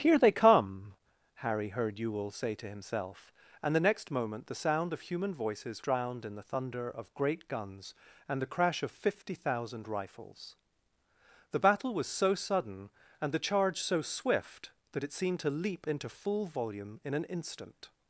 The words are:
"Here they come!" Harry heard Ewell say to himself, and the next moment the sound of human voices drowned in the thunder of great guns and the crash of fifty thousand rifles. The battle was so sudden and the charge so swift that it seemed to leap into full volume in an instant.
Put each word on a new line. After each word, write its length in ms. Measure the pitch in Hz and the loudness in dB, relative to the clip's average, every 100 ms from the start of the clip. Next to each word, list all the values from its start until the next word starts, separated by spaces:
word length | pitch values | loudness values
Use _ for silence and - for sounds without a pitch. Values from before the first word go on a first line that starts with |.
"Here 160 | 302 302 | 8 8
they 140 | 233 | 8
come!" 640 | - 220 190 98 95 101 - _ _ _ | 10 10 10 6 -8 -14 -18 _ _ _
Harry 340 | - 123 107 104 | -6 -2 -2 -2
heard 300 | 107 113 104 | -2 -2 -2
Ewell 320 | 113 104 101 | -4 -2 -4
say 240 | - 120 | -4 -6
to 140 | 110 104 | -6 -8
himself, 640 | 104 - 110 92 98 - _ - - | -12 -4 -4 -4 -10 -20 _ -20 -6
and 140 | 151 | 0
the 120 | 160 180 | 4 2
next 220 | 220 - | 0 -2
moment 380 | 131 113 110 - | -2 -2 -6 -8
the 100 | 123 | -4
sound 360 | 160 156 175 | 0 0 -2
of 80 | 156 | -6
human 300 | - 175 202 | -6 -4 -4
voices 480 | 156 110 104 123 110 | -2 -4 -4 -8 -6
drowned 440 | - 127 123 123 | -2 0 0 -6
in 120 | 110 | -8
the 80 | 104 | -10
thunder 480 | - 135 131 123 120 | -6 -4 -4 -6 -6
of 240 | - 113 | -8 -12
great 340 | - 139 160 - | -2 0 0 -6
guns 460 | 123 101 98 95 - - - - | -6 -6 -10 -16 -20 -20 -20 -6
and 140 | 135 | -4
the 100 | 131 | -2
crash 300 | - 175 160 | 2 2 2
of 80 | 131 | -6
fifty 420 | - 202 - - | 0 -2 -2 -10
thousand 560 | 180 151 120 117 117 110 | -4 -2 -2 -2 -8 -4
rifles. 680 | 104 98 - 101 101 - - _ _ _ _ _ _ _ - _ | -4 -4 -12 -16 -16 -18 -20 _ _ _ _ _ _ _ -20 _
The 80 | 147 | 4
battle 360 | 190 202 262 | 6 6 0
was 120 | 202 131 | -2 -4
so 280 | - 190 | 2 2
sudden 560 | 190 - 190 120 95 101 _ - _ | 2 0 0 0 -10 -12 _ -20 _
and 100 | 151 | -2
the 60 | 156 | -2
charge 420 | - 202 190 170 | 2 2 2 0
so 220 | - 175 | 0 0
swift 680 | 220 - 262 143 - - - _ _ | -2 -4 0 0 0 -18 -20 _ _
that 100 | 139 | -6
it 100 | 143 | -6
seemed 260 | - 185 180 | -2 -2 0
to 120 | 151 | -2
leap 360 | 147 202 175 - | 0 -2 -2 -4
into 240 | 147 127 | -4 -6
full 340 | - 202 208 | -6 -2 -2
volume 560 | 190 135 113 101 101 107 | -2 -2 -4 -4 -8 -10
in 120 | 147 | -4
an 100 | 143 | -4
instant. 640 | 175 180 - - 98 - - _ | -2 -6 -6 -12 -14 -16 -20 _